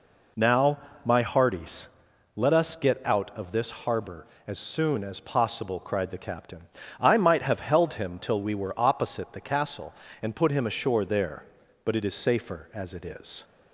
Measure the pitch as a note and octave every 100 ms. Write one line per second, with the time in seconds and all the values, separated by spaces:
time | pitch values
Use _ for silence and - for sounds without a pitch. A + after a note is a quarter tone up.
0 | _ _ _ - A2+ B2 C#3+ D3 - -
1 | A#2 A#2+ A#2 C3+ B2+ F#2 D#2+ - - _
2 | _ _ _ - B2+ D#3+ D#3+ - C3+ B2+
3 | C#3+ G#2 F#2+ - F2+ A2 A2+ - - A2+
4 | G2+ E2 - - - G2+ - - D#3 B2+
5 | G2 F#2+ - B2+ A#2 - G2 F2+ - G2+
6 | F#2 F2+ - E2+ - E2+ E2+ - - -
7 | B2+ A3 F3 E3 C#3 A#2+ - D#3 E3 -
8 | F#2 F2 - G#2+ G2+ G2+ F#2+ - A#2+ -
9 | A#2+ - F2+ G2 - C#3+ D3 - D2+ -
10 | - - A2+ G#2+ D#3+ C#3+ A2+ - C#3 A#2
11 | F#2 G#2 F2 - - _ _ _ - A2
12 | G2+ - - A#2+ - F2 D2+ A2 F#2 F2+
13 | E2+ - - - - _ _